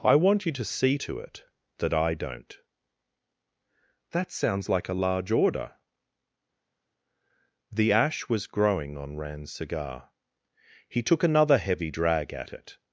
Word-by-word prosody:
I - - +7
want 195 +4 +4
you - - +2
to 125 -4 -5
see 130 +5 +2
to 140 - -5
it - - -13 0.4
that - - -1
I 80 0 +2
don't." 60 -5 -9 1.5
"That 175 +2 -2
sounds 95 0 -1
like 90 -2 +1
a 95 +1 -3
large 95 +1 -1
order." 115 - +2 2.0
The 110 0 +3
ash 120 +9 +2
was 115 -5 -1
growing 95 -9 0
on 70 +1 -9
Rand's 75 -1 -8
cigar; 70 -6 -7 0.8
he 120 - -1
took 165 +7 +3
another 155 -4 +6
heavy 90 -5 -2
drag 80 0 0
at - - -8
it. - - -15
95 Hz, 140 wpm, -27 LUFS, 80-130 Hz, 2.0 s, I